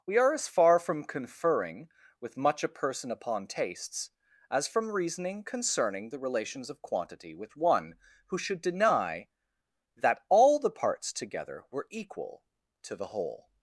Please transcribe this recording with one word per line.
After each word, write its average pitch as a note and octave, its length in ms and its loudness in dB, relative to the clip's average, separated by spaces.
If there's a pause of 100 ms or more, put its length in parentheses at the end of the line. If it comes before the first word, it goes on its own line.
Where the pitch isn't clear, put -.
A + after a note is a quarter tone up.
We G3 120 0
are C4 160 6
as - 140 -4
far E3+ 320 8
from D#3 240 -2
conferring A#2 840 -2 (300)
with - 180 -10
much C#3+ 260 2
a E3 40 0
person C3 440 -4
upon G#2 360 -4
tastes, - 600 -6 (400)
as C#3+ 180 -2
from A3+ 220 -2
reasoning F#3 540 -4
concerning A2+ 680 -2
the C#3 100 -10
relations B2+ 500 -4
of C#3+ 120 -12
quantity E2+ 540 -8
with G2 200 -14
one A#2 400 0 (320)
who F#3 100 -6
should F3+ 240 -4
deny D3 680 0 (680)
that A#2 340 2
all C4+ 300 8
the A#3+ 120 0
parts - 400 -2
together E2 600 -8
were C3+ 200 -6
equal - 540 -12 (380)
to - 120 -10
the F#2 120 -8
whole. E2+ 420 -6 (140)